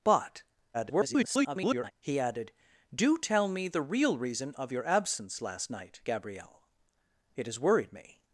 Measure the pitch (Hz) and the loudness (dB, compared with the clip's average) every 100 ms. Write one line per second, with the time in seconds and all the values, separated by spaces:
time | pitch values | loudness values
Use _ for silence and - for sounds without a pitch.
0 | 214 185 - - _ _ _ 117 110 156 | 6 4 4 -16 _ _ _ -6 0 0
1 | - 285 214 262 277 147 202 254 220 _ | 2 2 2 2 0 0 0 0 -4 _
2 | - 139 123 117 110 _ _ _ _ 131 | -4 0 0 -4 -10 _ _ _ _ 2
3 | 247 320 - 214 202 185 185 165 139 233 | 4 4 2 2 2 -2 -2 -2 0 2
4 | 285 135 123 117 135 - 131 127 160 196 | 2 2 -2 -4 -6 -6 -4 -2 2 2
5 | 190 - 101 - 110 95 - 110 92 - | 2 -6 -8 -8 -8 -6 -8 -8 -12 -10
6 | - 110 104 95 - - _ _ _ _ | -4 -4 -6 -12 -16 -20 _ _ _ _
7 | _ _ _ - 117 113 156 208 113 95 | _ _ _ -8 -8 -2 2 2 0 -14
8 | - _ _ | -20 _ _